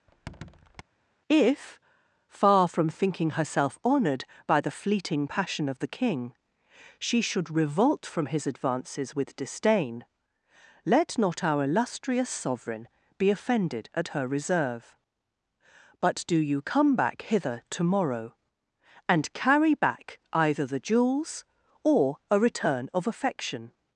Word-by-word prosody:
If, 290 -2 +3 0.5
far 200 -3 +6
from 165 -1 0
thinking 170 -1 -1
herself 145 -3 -1
honoured 235 - +2 0.2
by 155 -3 +4
the 150 - -4
fleeting 170 -5 -2
passion 160 -2 -2
of 135 -1 -6
the - - -4
king, 140 - -3 0.6
she 240 -1 +1
should 190 -5 -1
revolt 160 - +2
from 165 -4 -3
his 155 -1 -3
advances 135 -1 -4
with 140 0 -4
disdain, 140 - 0 0.8
let 305 +7 +3
not 185 -5 0
our 145 -3 +2
illustrious 245 - -1
sovereign 115 -3 -5 0.3
be 195 0 +4
offended 180 - -1
at 170 0 -2
her 145 -5 -3
reserve. 140 -3 -2 1.0
But - - +1
do 170 - +2
you 145 -3 +1
come 280 - +3
back - - 0
hither 145 - -2
to 175 - -3
morrow, 150 - 0 0.7
and 165 -6 +3
carry 295 +3 +5
back - - -2
either 155 -2 +2
the 135 +1 -5
jewels, 250 +8 0 0.4
or 195 - +4
a 205 - +6
return 150 - +1
of 180 - 0
affection. 150 - -4
165 Hz, 125 wpm, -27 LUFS, 140-220 Hz, 1.0 s, far